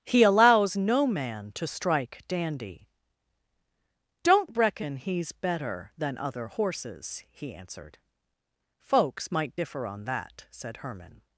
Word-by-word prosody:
"He 245 -2 +6
allows 215 -1 +8
no 230 +8 +2
man 115 - -4
to 165 - -5
strike 150 -7 -2
Dandy." 155 - -6 1.3
"Don't 370 - +5
reckon 210 -11 0
he's 175 +3 -4
better 135 - -5
than 145 -5 -4
other 125 -4 -6
horses," 145 - -5
he - - -11
answered. 90 -5 -15 0.8
"Folks - - 0
might 155 -3 -3
differ 145 -7 -5
on 100 +1 -10
that," 130 +1 -7
said - - -12
Herman. 90 -3 -13
155 Hz, 120 wpm, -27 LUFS, -, 1.3 s, allows